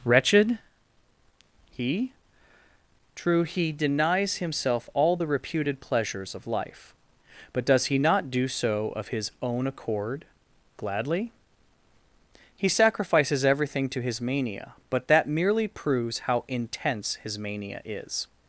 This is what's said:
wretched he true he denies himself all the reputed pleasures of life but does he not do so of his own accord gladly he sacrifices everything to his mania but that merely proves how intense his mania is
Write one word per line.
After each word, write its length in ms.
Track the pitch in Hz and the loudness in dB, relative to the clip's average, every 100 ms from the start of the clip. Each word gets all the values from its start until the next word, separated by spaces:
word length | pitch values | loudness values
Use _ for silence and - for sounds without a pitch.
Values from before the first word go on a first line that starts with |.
wretched 540 | 123 123 - 208 214 233 _ _ _ _ _ _ _ _ _ _ _ | 6 4 6 4 4 -2 _ _ _ _ _ _ _ _ _ _ _
he 380 | - 120 180 254 _ _ _ _ _ _ _ _ _ _ | -6 -2 -2 -4 _ _ _ _ _ _ _ _ _ _
true 300 | - - 170 | -4 2 2
he 300 | 165 180 165 | 2 0 -2
denies 600 | 151 147 143 156 185 202 - | 0 0 2 2 2 0 -2
himself 520 | 170 - 135 120 - | -4 -2 0 0 -2
all 240 | - 160 | 0 2
the 100 | 180 | 2
reputed 560 | 160 139 - 160 147 139 | 0 -2 -2 -2 -2 -4
pleasures 540 | - 120 107 98 95 | -2 0 0 -6 -8
of 100 | 101 | -10
life 460 | - 110 - - - _ _ _ _ - - | -4 -4 -4 -12 -20 _ _ _ _ -20 -6
but 120 | 127 | -4
does 200 | 127 131 | 4 4
he 120 | - 139 | 4 2
not 320 | 147 196 160 | 4 2 0
do 200 | 123 131 | -2 -2
so 420 | - 117 107 110 110 | -2 0 0 -2 -4
of 120 | - | -4
his 220 | 113 104 _ | -6 -6 _
own 260 | 123 120 131 | -4 -2 -4
accord 580 | - - 107 107 139 - _ _ _ _ - | -4 -4 -4 -4 -8 -12 _ _ _ _ -8
gladly 520 | 104 101 127 175 233 _ _ _ _ _ _ _ _ _ _ - - _ | -4 -4 -2 -2 -4 _ _ _ _ _ _ _ _ _ _ -20 -20 _
he 100 | 190 | 0
sacrifices 760 | - 220 - 190 160 143 135 | 4 4 4 2 4 4 2
everything 420 | 135 139 147 139 135 | 2 2 0 -2 -2
to 100 | 131 | -2
his 200 | 123 113 | -4 -4
mania 520 | 123 139 123 98 - - _ | -4 -2 -4 -6 -14 -20 _
but 160 | 127 - | -4 4
that 220 | 156 143 | 4 4
merely 400 | 156 185 220 214 | 0 0 0 -2
proves 540 | - 151 127 117 - - | -4 0 0 0 -4 -2
how 160 | 120 - | -2 -2
intense 680 | 127 113 - 156 110 - - | -6 -4 -4 -4 -4 -6 -8
his 160 | 110 104 | -8 -8
mania 420 | 104 104 101 101 | -6 -6 -8 -10
is 420 | - 101 - - - _ | -8 -8 -6 -8 -10 _